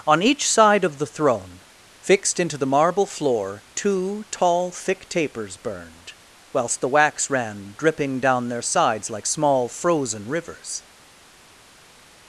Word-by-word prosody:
On 155 +4 +5
each 285 +5 +4
side 210 -2 +6
of 165 -6 -1
the 150 - -3
throne, 95 - -2 0.4
fixed 190 0 +3
into 165 -4 -1
the 140 - -2
marble 160 +9 +3
floor, 115 - -3
two 200 +1 -2
tall 180 -1 +1
thick 190 +2 -5
tapers 115 - -4
burned, 85 -4 -12 0.4
whilst - - -1
the - - -1
wax 150 -1 +3
ran 105 -7 -5
dripping 150 -4 -1
down 125 -2 +1
their 120 -1 -6
sides 110 -3 +1
like 105 0 -6
small 140 -5 +2
frozen 125 -7 -2
rivers. 165 +5 -7
145 Hz, 135 wpm, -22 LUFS, 115-175 Hz, 0.4 s, side